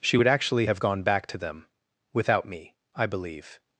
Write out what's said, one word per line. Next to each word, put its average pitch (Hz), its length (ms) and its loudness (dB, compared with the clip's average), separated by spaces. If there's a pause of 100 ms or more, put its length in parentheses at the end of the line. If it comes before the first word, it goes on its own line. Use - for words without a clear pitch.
She - 160 2
would 117 120 6
actually 127 380 2
have 104 160 0
gone 98 260 0
back 101 240 2
to - 100 -12
them 80 280 -10 (480)
without 110 320 2
me, 85 300 -14 (180)
I 113 120 -2
believe. 90 540 -8 (200)